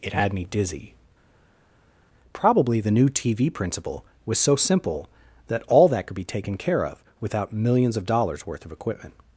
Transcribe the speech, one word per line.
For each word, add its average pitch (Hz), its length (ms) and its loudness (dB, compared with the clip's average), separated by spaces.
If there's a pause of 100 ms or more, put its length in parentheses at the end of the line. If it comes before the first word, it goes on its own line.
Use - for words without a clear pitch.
It 101 120 -8
had 101 200 0
me 92 120 -6
dizzy. 90 500 -6 (1400)
Probably 143 480 2
the 107 120 0
new 123 180 6
T 123 240 -2
V 120 160 0
principle - 560 -8 (200)
was 113 140 -2
so 143 160 4
simple 92 540 -2 (380)
that 113 200 -4
all 160 220 8
that 107 160 -2
could 98 100 -12
be 95 100 -8
taken 101 320 -6
care 151 280 -2
of 71 180 -10 (160)
without 107 340 -4
millions 120 440 2
of 95 80 -6
dollars 107 400 -2
worth 78 200 -10
of 78 60 -16
equipment. 80 440 -10 (220)